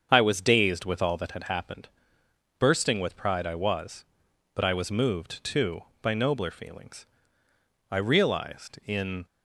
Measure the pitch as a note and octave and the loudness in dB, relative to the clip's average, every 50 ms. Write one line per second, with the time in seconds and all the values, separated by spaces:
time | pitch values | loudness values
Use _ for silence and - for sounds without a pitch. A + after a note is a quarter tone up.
0 | _ _ C3 B2+ A2+ G#2+ G2+ - - B2+ A#2 A#2 G#2 F#2+ F2+ E2+ - F#2 F2+ - | _ _ 6 6 6 6 2 2 4 4 6 6 6 2 0 -2 -4 -4 -2 0
1 | F#2+ F2 F2 E2 - - - G#2 - - F#2+ F2 - - - - - - _ _ | 0 0 0 -2 -6 -8 -8 -10 -6 -4 -6 -6 -6 -8 -14 -14 -14 -20 _ _
2 | _ _ _ _ _ _ _ _ _ _ _ _ - C3 E3 - - - A#2+ G2+ | _ _ _ _ _ _ _ _ _ _ _ _ 4 4 4 4 2 0 0 0
3 | F2+ E2+ - - - G2+ F#2+ F2 F2 E2+ E2 E2+ F#2+ G#2 F#2+ E2 D#2+ - - - | -2 -4 -6 -2 -2 0 0 0 -2 -4 -4 -2 0 0 0 0 -4 -12 -16 -18
4 | _ _ _ _ _ _ _ _ _ _ _ - G2+ F#2 F#2 F2+ F2+ - G2+ G#2+ | _ _ _ _ _ _ _ _ _ _ _ -2 0 0 0 0 -2 -2 0 0
5 | C3 C3 G2 E2+ - - - - _ - - D3 B2+ F2+ E2 E2+ - _ _ _ | 0 0 0 -4 -6 -12 -16 -12 _ -4 -2 -2 -2 -2 -4 -8 -12 _ _ _
6 | - A2+ A2 A2 A#2+ C#3 D3 A2 F#2 E2 - - - - E2+ F2 - - - - | -4 -4 -2 0 0 -2 0 -2 -4 -6 -8 -10 -16 -16 -16 -18 -18 -20 -20 -20
7 | - _ _ _ _ _ _ _ _ _ _ _ _ _ _ _ _ _ F#2+ F#2+ | -20 _ _ _ _ _ _ _ _ _ _ _ _ _ _ _ _ _ -4 -2
8 | G2 A2+ C#3+ F#3+ G3+ C#3+ F#2+ E2 D#2+ D#2 - - - - - - _ - G#2 G2+ | 0 2 2 4 4 2 0 -2 -4 -8 -14 -16 -18 -20 -20 -16 _ -4 -4 -4
9 | G2 F#2+ F#2 F2+ F2+ _ _ _ | -2 -4 -6 -8 -10 _ _ _